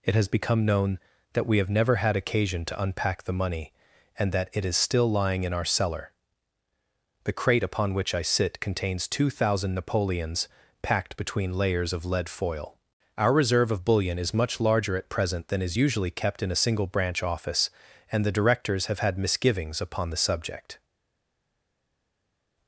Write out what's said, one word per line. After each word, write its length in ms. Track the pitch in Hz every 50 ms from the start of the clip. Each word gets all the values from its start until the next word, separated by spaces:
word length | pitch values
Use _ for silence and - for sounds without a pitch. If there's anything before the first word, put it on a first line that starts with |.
| _
It 120 | - 101
has 120 | 113 101
become 380 | - - 107 - - 117 113 107
known 340 | 107 104 101 98 98 95 - _ _ _ _ _ _ _
that 120 | 120 -
we 140 | 117 110 104
have 100 | 95 92
never 280 | 101 107 113 123 123
had 180 | 98 113 110 101
occasion 500 | 98 - - - 110 107 92 92 85 82
to 180 | - - 87 101
unpack 400 | 98 92 - - 98 92 - -
the 100 | - 92
money, 380 | 92 95 92 85 80 78 - _ _ _ _ _ _ _ _ _
and 140 | - 107 95
that 180 | 87 92 92 - -
it 120 | 107 95
is 100 | 92 87
still 340 | - - - - 123 120 117
lying 340 | 107 101 98 95 92 92 92
in 100 | 87 87
our 120 | 87 85
cellar. 460 | - - - 101 87 80 76 - - _ _ _ _ _ _ _ _ _ _ _ _ _ _ _ _ _ _ _ _ _ _ _
The 100 | - -
crate 300 | - - 131 120 120 101
upon 300 | 90 - - 107 101 95
which 220 | 98 92 - -
I 80 | 87 82
sit 360 | - - - 101 87 - -
contains 480 | - 101 92 - - 95 92 90 -
two 220 | - - - 143 143
thousand 460 | - - 127 107 101 95 95 95 92
napoleons 720 | 92 - - - 110 101 98 90 87 82 80 85 - - - _ - _ _ _ _
packed 360 | - - 110 98 - - -
between 400 | - 95 - - 107 98 92 92
layers 360 | 92 98 95 90 87 87 85 -
of 120 | 82 80
lead 220 | 90 92 90 87
foil. 500 | - - - 95 87 80 76 73 - - _ _ _ _ _ _ _ _
Our 160 | - 110 113 135
reserve 360 | 156 143 110 120 120 120 113
of 160 | 113 92 87
bullion 320 | 117 113 107 95 90 87
is 160 | 87 90 - -
much 260 | 110 120 - - -
larger 380 | 113 110 110 113 104 - 92
at 120 | 95 - _
present 400 | - - 98 87 90 85 - -
than 120 | 101 95
is 160 | 92 90 85
usually 360 | 110 135 147 120 107 95 87
kept 320 | - - - 101 - -
in 100 | 101 92
a 100 | 90 -
single 240 | - 120 113 104 101
branch 360 | 92 - 101 92 90 87 -
office, 460 | 92 90 85 87 - 87 85 - - - _ - - - - - _ _
and 120 | - 107 104
the 80 | 104
directors 540 | 92 104 101 117 123 - _ - 98 95 -
have 140 | - 104 -
had 180 | 113 104 90 95
misgivings 640 | 95 95 - - - 127 113 95 80 78 80 -
upon 300 | 98 - - - 90 85
the 60 | 82
subject." 640 | - - - 90 82 - - - - _ - - - _ _ _ _ _ _ _ _ _ _ _ _ _ _ _ _ _ _ _ _ _ _ _ _ _ _ _ _ _ _ _ _ _ _ _ _ _